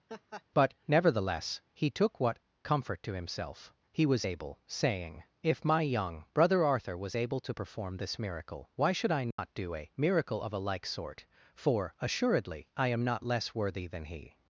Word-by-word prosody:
But, 135 -4 +6
nevertheless, 150 - +3
he 150 - +1
took 210 +2 +1
what 120 -3 +2 0.2
comfort 150 -4 0
to 110 - -6
himself 90 -3 -7 0.2
he 160 - +4
was 130 -5 +3
able, 90 -4 -5
saying, 85 -3 -1 0.2
"If 160 -1 +2
my 155 +1 +5
young 100 - -1
brother 170 +2 +6
Arthur 125 -11 +1
was 100 +4 -5
able 120 +3 0
to 125 - -5
perform 95 -5 -7
this 95 0 -4
miracle 95 -8 -7
why - - +4
should 180 - +1
I 140 -6 +2
not 105 -6 -5
do 90 -4 -5
a 75 -2 -10
miracle 150 - +2
of 110 - -6
a 100 -2 -3
like 95 -2 -3
sort, - - -6 0.3
for, - - 0
assuredly, - - 0
I 130 - +3
am 120 -1 +1
not 120 -1 0
less 120 -2 0
worthy 100 -4 -2
than 85 -2 -9
he. 80 -2 -13
115 Hz, 180 wpm, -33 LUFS, 95-145 Hz, 0.3 s, But